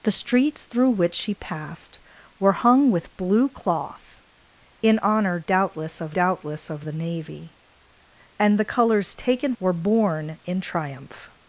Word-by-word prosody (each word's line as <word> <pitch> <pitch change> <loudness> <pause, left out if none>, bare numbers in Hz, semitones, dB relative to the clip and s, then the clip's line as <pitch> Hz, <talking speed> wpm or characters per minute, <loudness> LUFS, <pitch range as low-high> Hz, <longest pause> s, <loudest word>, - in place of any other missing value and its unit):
The 215 - +2
streets 250 +8 +1
through 250 +2 +2
which 175 -6 +1
she 210 +4 -2
passed 160 -2 -10 0.4
were 195 0 +5
hung 255 +4 +5
with 170 -8 -2
blue 205 +8 +2
cloth, 275 - -5 0.6
in 220 -1 +5
honor 200 -5 +1
doubtless 175 -4 -1
of 155 -2 -8
doubtless 170 -4 -2
of 150 -1 -8
the 155 - -7
navy, 160 - -7 0.8
and 210 0 +4
the 215 - +2
colors 220 -4 +2
taken 250 +1 -1
were 185 -2 +1
borne 170 -4 0
in 180 +1 -3
triumph. 145 -7 -7
185 Hz, 140 wpm, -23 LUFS, 165-220 Hz, 0.8 s, were